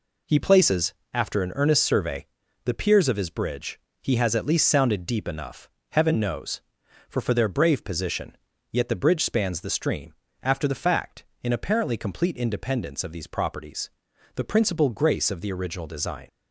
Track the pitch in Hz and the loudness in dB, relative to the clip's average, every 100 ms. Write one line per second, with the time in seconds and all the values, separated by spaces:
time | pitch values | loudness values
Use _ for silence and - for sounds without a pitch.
0 | _ _ _ 147 - 190 - 92 - _ | _ _ _ 0 6 6 6 0 -2 _
1 | _ 123 113 104 90 - 147 147 - 113 | _ -4 0 0 -2 0 2 2 2 2
2 | 82 71 - _ _ _ - 120 202 208 | 0 -6 -10 _ _ _ -6 -2 4 4
3 | 135 101 90 - 87 69 - - _ _ | 4 0 -4 -4 -4 -4 -10 -14 _ _
4 | - 120 117 110 95 165 - 147 131 101 | 0 2 2 2 0 0 2 4 4 0
5 | 87 117 90 78 67 - - _ _ - | -2 -4 -4 -8 -8 -12 -20 _ _ 2
6 | 160 123 104 73 53 - _ _ _ - | 2 2 0 -4 -8 -12 _ _ _ -20
7 | _ 135 - 117 110 92 165 139 - 85 | _ -4 0 2 2 2 2 2 -2 -4
8 | 90 - - _ _ _ _ 123 117 98 | -4 -4 -10 _ _ _ _ -2 0 2
9 | 143 175 - 117 98 87 98 - 147 87 | 2 2 0 0 -2 -4 -6 -4 -4 -4
10 | 71 _ _ _ 131 135 139 135 175 160 | -8 _ _ _ -2 0 0 0 0 0
11 | - - _ _ 123 120 - 226 165 117 | -2 -18 _ _ -2 -2 0 0 0 -2
12 | 101 - 180 - 120 101 - 131 80 71 | -4 -2 -2 0 -2 -2 -2 -4 -4 -6
13 | 85 82 - - 87 76 76 - - _ | -6 -8 -6 -2 -2 -4 -10 -10 -12 _
14 | _ _ _ - - 214 220 160 143 107 | _ _ _ -6 0 2 2 2 0 2
15 | 156 92 - 90 101 92 90 90 80 78 | 0 2 -2 -4 -4 -2 -4 -4 -8 -6
16 | 85 69 67 _ _ | -6 -8 -12 _ _